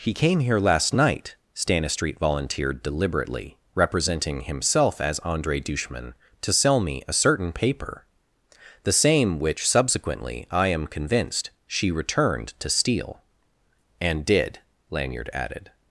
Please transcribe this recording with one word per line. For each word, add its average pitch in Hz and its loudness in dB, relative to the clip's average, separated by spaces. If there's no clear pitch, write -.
"He 113 -2
came 170 4
here 123 2
last 98 4
night," 123 2
Stanistreet 80 0
volunteered 69 -2
deliberately 73 -4
"representing 82 0
himself 87 0
as 73 -2
André 76 -2
Duchemin 64 -8
to - -2
sell 139 4
me 87 -2
a - -6
certain 101 2
paper, - -4
the 101 0
same 127 4
which 76 -2
subsequently, 73 0
I 92 2
am 78 -2
convinced, - -2
she - -2
returned 80 -2
to - -8
steal." - -2
"And 80 0
did," 95 2
Lanyard 65 -6
added. - -8